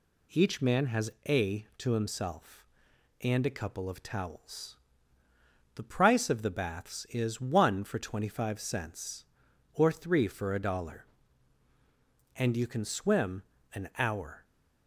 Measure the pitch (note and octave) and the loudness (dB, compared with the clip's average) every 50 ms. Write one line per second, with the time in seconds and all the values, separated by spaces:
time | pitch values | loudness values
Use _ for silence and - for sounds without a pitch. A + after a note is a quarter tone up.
0 | _ _ _ _ _ _ - D3+ F#3 G3+ - - C3+ B2+ B2 B2+ C#3+ B2+ A2+ A2 | _ _ _ _ _ _ 4 4 4 4 2 0 2 2 2 2 0 0 0 -2
1 | A2 A2+ - _ _ - D3 C3+ G#2+ F#2+ G2+ G#2+ A2 - _ - - B2+ A#2 A2 | -2 -2 -6 _ _ 2 2 2 2 2 -2 -6 -8 -12 _ -4 0 0 2 2
2 | G#2+ G#2 - - G#2 F2 D#2+ D#2+ - - - - _ _ _ _ _ _ _ _ | 0 -2 -4 -4 -4 -6 -6 -10 -16 -20 -20 -20 _ _ _ _ _ _ _ _
3 | _ _ _ _ - B2 B2 B2+ B2+ C#3 C3 - A2 G2 - G2 F#2 F#2 F#2 - | _ _ _ _ 0 2 2 2 2 0 -2 -2 -6 -6 -4 -4 -6 -6 -6 -8
4 | - - - G2+ F#2 E2+ D2+ - _ - - - - - - _ _ _ _ _ | -10 -6 -4 -4 -4 -4 -8 -14 _ -16 -14 -14 -14 -14 -16 _ _ _ _ _
5 | _ _ _ _ _ _ _ _ _ _ _ _ _ _ _ - A#2 - - - | _ _ _ _ _ _ _ _ _ _ _ _ _ _ _ -14 -14 -10 2 6
6 | F3+ G#3+ B3 B3 - - C#3 A2 G#2+ G#2 F2 F#2+ F#2 E2+ E2 E2+ - - - - | 6 6 6 6 2 0 0 0 0 -2 -2 -2 -4 -4 -6 -10 -12 -12 -14 -14
7 | - - - A#2+ A2+ A2+ A2 - B2 B2+ D3 G3 F#3+ B2 G2 F#2+ G2+ - - G#2+ | -12 -6 -4 -2 -2 -2 -2 -4 -4 4 6 6 6 6 4 0 -4 -4 -6 -6
8 | - - - G#2+ G#2+ G#2 - - A#2 A2 G#2+ G#2 - - - G2+ D#2+ D#2+ - - | -6 -4 -4 -4 -4 -4 -2 -4 -2 -2 -4 -6 -6 -4 -4 -4 -6 -6 -12 -12
9 | - - - - - _ _ _ _ _ _ _ _ _ _ - D#3+ D#3+ D#3 - | -10 -10 -10 -12 -16 _ _ _ _ _ _ _ _ _ _ 4 4 4 4 0
10 | - E3+ F3+ D#3 A2+ F2+ - - G#2 G2 G2 G2+ G2 G2+ F#2 F#2 F2 D#2 D2+ - | -2 2 4 4 4 2 0 -4 -2 -2 -2 0 0 0 -2 -2 -4 -8 -12 -16
11 | - _ _ _ _ _ _ _ _ _ _ _ _ _ _ _ _ _ _ _ | -20 _ _ _ _ _ _ _ _ _ _ _ _ _ _ _ _ _ _ _
12 | _ _ _ _ _ _ _ - C3 B2 A#2 A#2 A#2+ A2+ - A#2 G#2 - - - | _ _ _ _ _ _ _ 0 2 2 2 2 0 0 -2 -4 -4 -4 -6 -4
13 | - G3 G#3+ F#3+ A2+ F#2 F#2 F#2+ - _ _ _ _ _ - G2+ F#2+ - _ - | 2 2 2 4 2 0 -4 -8 -12 _ _ _ _ _ -10 -10 -10 -8 _ -2
14 | C3 A2+ G#2+ G2+ E2 D2 - - _ _ _ _ _ _ _ _ _ | 0 0 0 -2 -6 -10 -14 -18 _ _ _ _ _ _ _ _ _